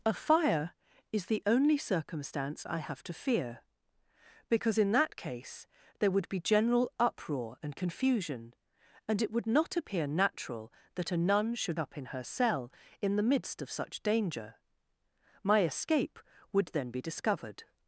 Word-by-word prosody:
A 220 - +3
fire 245 - +3 0.4
is 205 -4 -2
the 220 -1 0
only 275 +8 +5
circumstance 155 - -3
I 170 - -3
have 145 -5 -7
to 175 - -7
fear, 160 - -1 0.9
because 225 -1 +3
in 200 -2 +4
that 310 +6 +4
case 125 +1 -9 0.3
there 205 - +4
would 195 -1 +1
be 190 - -3
general 230 +6 +4
uproar 130 - -1
and 150 -2 -7
confusion, 170 - -1 0.5
and 220 0 +1
it 225 - +1
would 235 +1 -1
not 310 +11 +2
appear 190 - -1
natural 140 - -1 0.2
that 180 0 -3
a 175 - +1
nun 205 +6 +3
should 175 -8 -2
up 155 - -4
in 130 -4 -8
her 130 -1 -5
cell 135 - 0 0.3
in 200 0 +1
the 210 - +2
midst 265 +2 +1
of - - -9
such - - -5
danger; 170 - -1 0.9
my 210 0 +5
escape 175 - 0 0.3
would 200 -2 +3
then 135 -6 -2
be 125 +1 -4
discovered. 165 - -3
195 Hz, 160 wpm, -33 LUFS, 145-225 Hz, 0.9 s, only